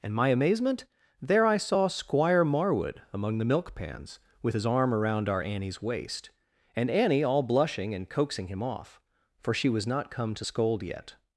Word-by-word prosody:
And 105 - -6
my 125 +4 +3
amazement 225 - +2 0.4
there 215 +4 +5
I 215 -1 +5
saw 195 0 +2
Squire 175 -1 +3
Marwood 160 +5 0
among 105 +2 -3
the 110 - -1
milk 145 +8 0
pans - - -11 0.2
with 115 -1 -1
his 110 -1 -1
arm 125 +1 +2
around 110 -1 0
our 95 -2 0
Annie's 95 -1 -6
waist, - - -5 0.4
and 120 +2 0
Annie 140 +4 +4
all 145 0 +3
blushing 120 -5 0
and 95 -1 -8
coaxing 145 -10 -2
him 95 0 -7
off, - - -8 0.4
for 115 - -2
she 125 +5 +1
was 110 -5 0
not 135 +4 -3
come 115 -4 -4
to - - -8
scold 115 -2 -1
yet. - - -10
125 Hz, 185 wpm, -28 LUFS, 110-150 Hz, 0.4 s, there